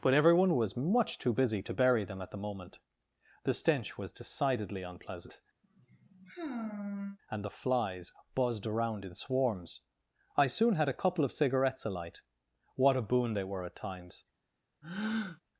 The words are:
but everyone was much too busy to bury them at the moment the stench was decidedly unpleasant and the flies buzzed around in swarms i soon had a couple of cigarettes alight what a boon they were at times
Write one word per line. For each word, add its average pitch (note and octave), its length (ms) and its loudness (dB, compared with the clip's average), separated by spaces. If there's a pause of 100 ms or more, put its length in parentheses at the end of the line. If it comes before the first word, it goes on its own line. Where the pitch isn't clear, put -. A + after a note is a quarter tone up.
but C3+ 140 4
everyone E3+ 400 6
was A2 220 0
much F#3+ 420 0
too B2 120 2
busy A2 300 2
to - 140 -4
bury B2 320 2
them F#2+ 160 -6
at F#2 100 -8
the G#2 60 -8
moment G2 420 -8 (640)
the C3 100 0
stench - 460 0
was G2 140 -6
decidedly G#2 720 -2
unpleasant F2+ 580 -10 (1900)
and G#2 140 -4
the G2+ 60 -4
flies G#2+ 640 -2 (220)
buzzed A#2+ 320 0
around A2 380 -2
in F2+ 100 -8
swarms A#2 680 -2 (540)
i C#3+ 100 4
soon A3+ 280 2
had D3+ 140 2
a - 80 -2
couple - 280 2
of A#2+ 80 0
cigarettes C3 520 2
alight F2 360 -4 (540)
what C3 220 4
a B2 60 0
boon A#2+ 300 2
they G2 120 0
were F#2+ 200 -4
at F2 100 -8
times F2+ 500 -8 (1400)